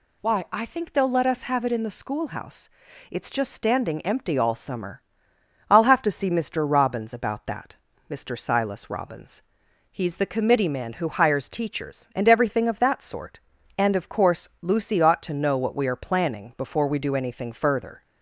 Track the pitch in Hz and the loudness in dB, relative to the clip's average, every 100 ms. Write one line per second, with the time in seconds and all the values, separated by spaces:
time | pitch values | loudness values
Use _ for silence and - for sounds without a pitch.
0 | _ _ 220 214 - 202 226 339 330 285 | _ _ -2 -2 -2 -8 -8 -8 -4 0
1 | 262 254 254 254 - 254 240 233 220 - | 2 2 2 0 -2 -2 0 -2 -2 -6
2 | - 302 311 156 - - - _ - - | -6 -6 -4 -6 -8 -12 -12 _ -20 -20
3 | - 180 - - 180 - 220 254 202 156 | -10 -8 -4 -2 0 0 2 2 0 -2
4 | 175 254 - 135 117 113 - 120 98 - | -2 -2 0 2 2 0 -2 -4 -8 -14
5 | _ _ _ _ _ _ _ 208 226 262 | _ _ _ _ _ _ _ 6 8 4
6 | 208 - 190 170 156 160 147 143 135 117 | 2 -2 0 0 -2 -2 2 4 2 0
7 | 110 117 110 107 - 104 - - _ _ | -8 -6 -6 -4 -6 -8 -10 -20 _ _
8 | _ 143 - 120 - 120 110 101 - 107 | _ -8 -6 -4 0 0 0 -6 -8 -8
9 | 90 110 107 - _ _ _ _ _ - | -8 -14 -10 -12 _ _ _ _ _ -4
10 | 180 - 196 226 220 233 180 139 117 113 | -4 -2 -2 0 4 4 4 -2 -6 -6
11 | 160 - 160 143 - - 226 - - - | -6 2 4 4 -2 -6 -6 -8 -10 -12
12 | - - 208 226 220 233 233 220 254 - | -8 2 6 6 6 2 0 2 0 0
13 | - 80 - - _ _ _ - 202 190 | -6 -8 -10 -18 _ _ _ 0 2 0
14 | - - 185 170 - _ 170 220 - 196 | -2 2 4 4 -4 _ -2 -2 0 4
15 | 160 - - 143 147 135 127 143 135 127 | 4 4 -2 -2 0 0 -2 -2 -2 -2
16 | - 185 165 107 104 - - 156 143 147 | -2 0 0 -4 -12 -10 -4 0 0 0
17 | 139 135 127 - 120 - 151 135 - - | 0 -2 -4 -6 -10 -2 0 0 -4 -18
18 | _ _ | _ _